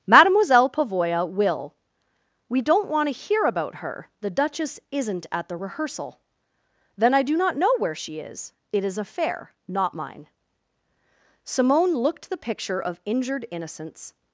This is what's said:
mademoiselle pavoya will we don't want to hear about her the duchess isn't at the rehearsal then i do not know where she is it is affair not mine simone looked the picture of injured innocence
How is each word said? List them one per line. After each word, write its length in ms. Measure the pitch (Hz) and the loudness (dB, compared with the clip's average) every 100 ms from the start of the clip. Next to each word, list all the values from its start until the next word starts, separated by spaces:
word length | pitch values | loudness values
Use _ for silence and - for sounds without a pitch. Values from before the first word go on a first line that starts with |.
| - | 10
mademoiselle 600 | 240 381 403 359 254 254 | 8 10 6 6 6 6
pavoya 560 | - 262 185 170 170 | 0 -2 0 0 0
will 500 | 175 185 202 139 139 _ _ _ _ _ _ _ _ | -2 0 0 0 -6 _ _ _ _ _ _ _ _
we 120 | 254 | -2
don't 280 | 254 370 403 | 2 2 2
want 180 | 302 294 | -2 -2
to 60 | |
hear 320 | - - 427 | -4 -2 0
about 300 | 330 175 151 | 2 -2 -6
her 340 | - 160 - - _ | -8 -10 -10 -16 _
the 80 | 202 | -6
duchess 500 | 180 294 - 311 - _ | -2 -2 -2 -8 -8 _
isn't 340 | 277 220 185 - | -6 -4 -6 -6
at 160 | 170 - | -8 -6
the 100 | 170 | -8
rehearsal 640 | 190 - 311 - 135 - _ _ _ _ _ _ _ - | -8 -6 -8 -8 -12 -14 _ _ _ _ _ _ _ 0
then 180 | 233 | 2
i 80 | 269 | 2
do 140 | 254 320 | 2 0
not 200 | 370 277 | 0 2
know 160 | 381 494 | 0 2
where 160 | 185 | -2
she 240 | 156 - 156 | -4 -10 -10
is 340 | 143 - - _ _ | -10 -14 -16 _ _
it 120 | 202 | -2
is 140 | 196 185 | -2 -4
affair 540 | 196 - 294 - - _ - | -8 -4 -4 -4 -12 _ -6
not 260 | 190 185 | -2 -2
mine 340 | 160 139 - 151 _ _ _ _ _ _ _ _ _ _ _ | -4 -10 -12 -20 _ _ _ _ _ _ _ _ _ _ _
simone 500 | - - 254 294 359 | -6 0 4 4 2
looked 360 | 294 254 330 - | 2 0 -2 -10
the 60 | 349 | -8
picture 440 | - 208 - 185 | -6 -6 -4 -4
of 200 | - 170 | -4 -6
injured 420 | - 254 247 269 226 | -4 -2 -2 -6 -6
innocence 640 | 170 160 - 160 - - _ _ | -10 -10 -10 -14 -14 -20 _ _